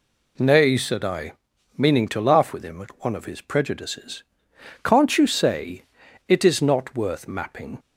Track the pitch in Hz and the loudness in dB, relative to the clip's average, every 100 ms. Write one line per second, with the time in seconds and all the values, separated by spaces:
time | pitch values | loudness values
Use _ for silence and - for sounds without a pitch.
0 | _ _ _ - 131 151 143 131 - 107 | _ _ _ -2 4 6 4 0 -2 -6
1 | 98 87 76 - _ _ _ - 147 139 | -4 -6 -10 -16 _ _ _ -2 2 2
2 | 107 110 113 156 139 123 110 85 98 - | 0 -2 2 2 2 -6 -12 -14 -18 -10
3 | 123 95 - 87 - 143 147 - - - | -8 -8 -10 -16 -4 -4 -4 -8 -10 -14
4 | - - _ _ _ _ - - - 240 | -14 -20 _ _ _ _ -20 -10 2 4
5 | 302 - 294 - 143 82 85 90 _ _ | 4 2 2 2 0 -2 -8 -14 _ _
6 | - _ - 185 185 143 143 131 131 117 | -20 _ -2 4 4 4 0 0 -2 -6
7 | 101 80 - 95 - - 71 64 _ | -4 -6 -8 -10 -10 -14 -14 -16 _